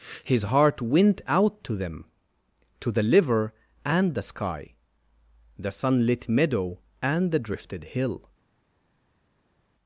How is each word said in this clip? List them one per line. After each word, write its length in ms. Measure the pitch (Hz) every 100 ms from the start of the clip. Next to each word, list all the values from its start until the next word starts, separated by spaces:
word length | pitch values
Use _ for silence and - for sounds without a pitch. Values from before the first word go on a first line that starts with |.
| - -
His 200 | - 123
heart 380 | 101 131 147 -
went 400 | 113 147 208 190 -
out 360 | 156 208 -
to 120 | -
them; 300 | 101 90 80 - _ _ _ _ _ _ _
to 140 | 120
the 100 | 110
liver 500 | 107 180 151 113 110 _ _ _
and 300 | 139 165 190
the 80 | 120
sky, 520 | - - 98 78 - _ _ _ _ _ _ _ _ -
the 140 | 98
sunlit 580 | - 131 131 117 120 -
meadow 520 | 117 156 113 92 90 _ _
and 300 | 131 160 180
the 80 | 160
drifted 460 | 107 98 - 92
hill. 440 | 78 123 131 - - _ _ _ _ _ _ _ _ _ _ _ _ _ _ _